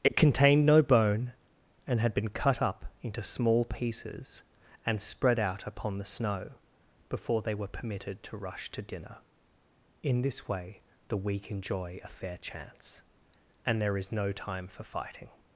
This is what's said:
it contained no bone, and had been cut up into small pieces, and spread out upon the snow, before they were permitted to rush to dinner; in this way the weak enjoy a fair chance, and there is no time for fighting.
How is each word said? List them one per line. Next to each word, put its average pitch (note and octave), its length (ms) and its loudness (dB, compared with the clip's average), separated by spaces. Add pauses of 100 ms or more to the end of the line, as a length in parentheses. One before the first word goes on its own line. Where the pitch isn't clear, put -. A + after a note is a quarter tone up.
it C3+ 140 4
contained C#3+ 480 8
no D3+ 160 8
bone, A#2 520 4 (520)
and A#2+ 140 0
had A2+ 140 2
been G#2+ 160 0
cut - 320 0
up G#2+ 240 -2 (160)
into A2 200 -6
small A#2 440 2
pieces, - 760 -6 (420)
and A2 160 0
spread - 360 2
out G2 300 -2
upon G2+ 320 -4
the G2 60 -6
snow, G#2 480 -2 (540)
before A#2 340 -2
they A2 120 -2
were G2+ 140 -4
permitted G2+ 560 -8
to - 140 -10
rush F#2+ 340 -10
to - 100 -6
dinner; - 380 -10 (840)
in B2 220 2
this C3+ 240 -2
way F#2 340 -6 (280)
the G#2 80 0
weak G2+ 340 -2
enjoy F#2 520 -4
a - 40 -16
fair F2 320 -10
chance, - 640 -10 (600)
and A#2 160 0
there G#2 180 2
is F#2+ 140 -4
no G2+ 200 0
time F#2 360 -6
for - 140 -16
fighting. - 480 -8 (260)